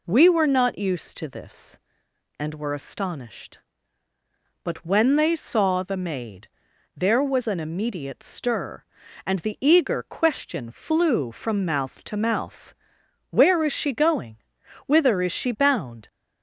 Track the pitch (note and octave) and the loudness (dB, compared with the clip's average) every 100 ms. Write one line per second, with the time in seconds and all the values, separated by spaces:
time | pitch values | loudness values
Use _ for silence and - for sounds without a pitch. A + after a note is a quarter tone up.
0 | - G#3+ F4 E4 D4+ C4 C4 - G3 F3+ | 0 6 6 6 2 2 0 0 -2 -2
1 | - - D3 A2+ F2 - - - _ _ | -6 -10 -8 -8 -12 -16 -20 -20 _ _
2 | _ _ _ - D3+ D3 D3 C#3+ - - | _ _ _ -6 -6 -4 -4 -4 -6 -6
3 | F#3+ D#3 A#2+ - - - _ _ _ _ | -4 -6 -10 -16 -20 -20 _ _ _ _
4 | _ _ _ _ _ _ - D#3+ D#3+ G3 | _ _ _ _ _ _ -8 -8 0 2
5 | A#3+ C#4+ D#4 E4 - A3+ G3 F#3 F#3 F#3+ | 4 2 2 -2 -2 0 2 0 -2 -4
6 | F3+ C#3 A#2+ G2 - _ _ _ _ - | -4 -6 -8 -12 -20 _ _ _ _ -2
7 | F#3 A#3 C#4+ C4 A#3+ F3+ D#3+ E3+ A3+ G3 | 2 2 2 0 0 -4 -4 -4 -4 -4
8 | C#3 - - - B3 A3 B2 C#2 _ _ | -8 -10 -12 -4 -2 -2 -4 -10 _ _
9 | - - - F#3+ A3 G#3 C4+ F4 C4+ C3+ | -20 -10 -4 -2 -2 0 4 4 4 -4
10 | - - D#4+ - - D3+ A#2 - - D#4+ | -4 0 0 0 -6 -6 -6 -12 -2 2
11 | E4+ G#3+ B2 - A#3 G3+ F3+ D3 C3+ - | 2 2 -2 -6 -4 -2 0 0 -2 -8
12 | - G#3 A3 G3+ F2+ - - _ _ _ | -8 -4 -2 -2 -4 -12 -20 _ _ _
13 | _ _ _ E3 D#4+ F4 D#4 - D4 A#3+ | _ _ _ 4 6 6 0 0 -4 2
14 | D#4 D4 A#2 A2 _ _ _ - - D4 | 2 2 -4 -14 _ _ _ -20 2 4
15 | C4+ F#3+ F3+ - B3+ A#3 C#4 B3+ B2+ A#2 | 6 4 0 0 -2 2 2 2 -2 -12
16 | - _ _ _ | -18 _ _ _